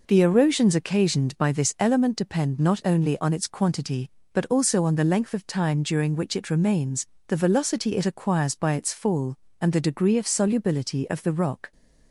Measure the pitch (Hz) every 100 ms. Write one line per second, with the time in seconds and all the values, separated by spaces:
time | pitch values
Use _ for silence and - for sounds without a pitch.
0 | - 190 175 208 302 285 226 165 - 202
1 | 185 139 131 - 147 143 139 - 214 254
2 | 247 226 190 165 143 135 160 202 185 170
3 | 156 143 156 165 - - 190 160 143 131
4 | 131 - - - - 254 254 196 165 156
5 | 156 185 226 196 - 190 165 151 147 156
6 | 151 156 175 190 - 160 202 190 135 131
7 | - - - 170 180 226 294 262 226 196
8 | 180 - - 175 143 - 160 147 - -
9 | 214 160 131 135 - _ 170 165 156 143
10 | 185 233 214 - 202 233 196 147 131 139
11 | 135 156 175 160 170 127 - _ _ _
12 | _